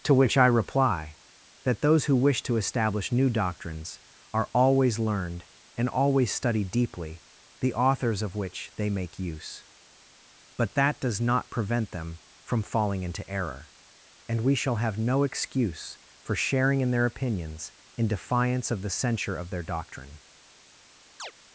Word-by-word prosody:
To 145 - +5
which 135 -1 +5
I 130 - +9
reply 110 - +2 0.5
that 125 -4 0
those 155 +1 +5
who 140 - +4
wish 130 0 +4
to 120 - 0
establish 110 0 0
new 130 +2 +4
doctrines 90 -7 -4 0.3
are 110 0 0
always 130 -2 +5
learned 95 -6 -3 0.3
and 120 +1 +1
always 135 -3 +2
study 110 -4 0
deeply 90 -6 -3 0.4
the 130 -1 0
authors 120 -4 +1
of 105 -2 -5
which 95 -3 -6
they 105 -1 -1
make 95 -4 -5
use. 85 -4 -8 0.9
But - - 0
that 140 0 +2
does 120 -5 -1
not 120 +1 +1
prevent 115 -1 -2
them 85 -1 -9 0.2
from 120 -3 -1
falling 105 -3 -1
into 90 +2 -7
error, 80 -7 -6 0.6
and 115 -1 -1
we 135 +4 +3
shall 130 -2 0
have 110 -2 -2
no 130 +5 +2
excuse 125 - -2 0.3
for - - -2
sharing 135 0 +2
in 125 -1 +1
their 120 0 +3
opinions 95 -11 -4 0.2
in 115 -1 +2
defiance 125 +4 0
of 100 -5 -2
the 105 - -4
censure 110 -2 -1
of 90 0 -8
their 90 -3 -5
doctrine." 75 -3 -9
115 Hz, 155 wpm, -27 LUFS, 95-125 Hz, 0.9 s, I